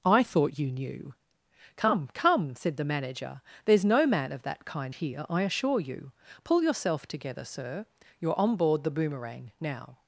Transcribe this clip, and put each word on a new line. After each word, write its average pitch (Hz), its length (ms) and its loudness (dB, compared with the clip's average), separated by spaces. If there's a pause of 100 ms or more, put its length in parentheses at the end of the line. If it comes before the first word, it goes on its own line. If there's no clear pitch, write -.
I 220 180 6
thought 147 340 2
you 139 140 -2
knew!"" 131 420 -8 (640)
Come, 208 380 0
come," 202 420 4
said 151 220 -2
the 151 60 -4
Manager," 135 580 -4 (240)
there's 208 200 6
no 233 200 6
man 151 260 2
of 139 120 -8
that - 220 -8
kind 131 300 -8
here, 143 360 -6
I 175 140 0
assure 254 380 0
you. 131 320 -10 (320)
Pull 339 180 2
yourself 202 440 -2
together, 135 380 -10
sir; 139 420 -10 (340)
you're 160 180 0
on 214 180 2
board 156 280 2
the 156 60 0
Boomerang 127 720 -4
now 131 360 -8 (100)